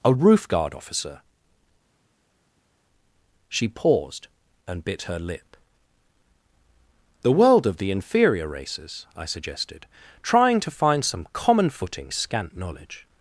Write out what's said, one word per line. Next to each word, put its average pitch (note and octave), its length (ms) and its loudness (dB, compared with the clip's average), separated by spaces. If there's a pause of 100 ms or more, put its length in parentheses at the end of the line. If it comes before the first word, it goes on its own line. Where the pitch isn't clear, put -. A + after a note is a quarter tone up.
A C3 120 6
roof G3 320 6
guard D#2+ 260 -2
officer" - 480 -10 (2250)
she - 180 -4
paused G#2 640 0 (380)
and F2 180 -8
bit F#2+ 200 -8
her F2 140 -6
lip E2+ 380 -10 (1700)
"The B2 100 4
world A3+ 340 6
of F#2 120 0
the G2 120 -2
inferior G2 560 2
races," C#2+ 600 -12 (100)
I D#2+ 80 -10
suggested, - 600 -10 (340)
trying A#3+ 400 4
to - 180 -10
find D3 240 2
some - 300 -6
common G#3+ 380 2
footing - 420 -10
scant - 440 -6
knowledge. E2 480 -12 (160)